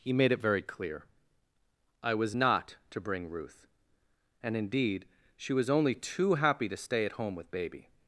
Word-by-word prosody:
He 130 - -1
made 130 0 +6
it 125 - +3
very 105 -4 +2
clear - - -8 1.0
I 115 -1 +1
was 110 0 -1
not 130 +1 +3
to - - -6
bring 95 -5 -5
Ruth; 85 - -11 0.7
and, 115 -1 -3
indeed, 110 -1 0 0.3
she 140 - -5
was 130 -1 +2
only 145 -2 +5
too 185 - +1
happy 145 -7 +3
to 95 - -6
stay 115 -3 0
at 100 - -3
home 105 -5 -5
with 85 0 -13
baby. - - -7
115 Hz, 180 wpm, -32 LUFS, 100-130 Hz, 1.0 s, made